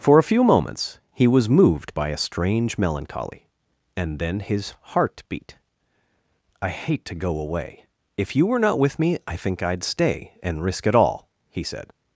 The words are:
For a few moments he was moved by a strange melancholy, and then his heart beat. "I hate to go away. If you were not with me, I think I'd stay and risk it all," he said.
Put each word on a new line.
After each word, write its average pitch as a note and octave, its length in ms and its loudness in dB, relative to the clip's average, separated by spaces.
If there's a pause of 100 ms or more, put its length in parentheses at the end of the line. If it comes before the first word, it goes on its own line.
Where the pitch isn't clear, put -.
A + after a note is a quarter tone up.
For C#3+ 160 8
a D#3 60 6
few A#3 200 2
moments C3 540 2 (160)
he B2 140 4
was A#2+ 200 4
moved A#2 460 4
by D2+ 160 -2
a D2 80 -4
strange A2 580 -2
melancholy, D2 720 -4 (500)
and D#2+ 220 -4
then E2+ 220 -4
his G2+ 420 -4
heart - 480 -4
beat. - 300 -12 (1000)
"I F#2+ 100 -4
hate - 360 -6
to - 80 -10
go E2+ 260 -4
away. D#2 460 -8 (320)
If - 180 -4
you D3+ 120 4
were B3 100 0
not G#3+ 220 0
with C#3 180 0
me, E3 300 0
I E2+ 100 -8
think F#2+ 240 -4
I'd F2+ 220 -2
stay - 580 -4
and D#2+ 220 -4
risk F#2 240 -2
it G#2+ 80 2
all," F2 340 2 (220)
he F#2 100 -8
said. G1+ 300 -12 (240)